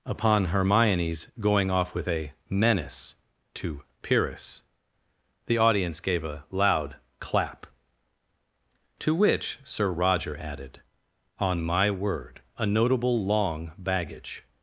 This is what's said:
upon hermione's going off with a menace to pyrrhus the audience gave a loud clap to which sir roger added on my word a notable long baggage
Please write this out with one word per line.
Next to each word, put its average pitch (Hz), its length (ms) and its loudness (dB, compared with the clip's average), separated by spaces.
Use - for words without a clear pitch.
upon 107 400 2
hermione's 92 800 2
going 104 300 4
off 92 240 0
with - 140 -4
a 80 260 -4
menace 98 640 0
to 76 280 -6
pyrrhus - 600 -2
the 117 100 2
audience 101 420 2
gave 87 240 -2
a 78 280 -8
loud 90 440 0
clap - 480 -4
to 156 140 0
which 165 500 0
sir 98 280 -2
roger 85 460 0
added 73 440 -10
on 90 220 0
my 90 300 2
word 92 500 -4
a 117 80 -2
notable 120 600 2
long 85 520 0
baggage 90 680 -4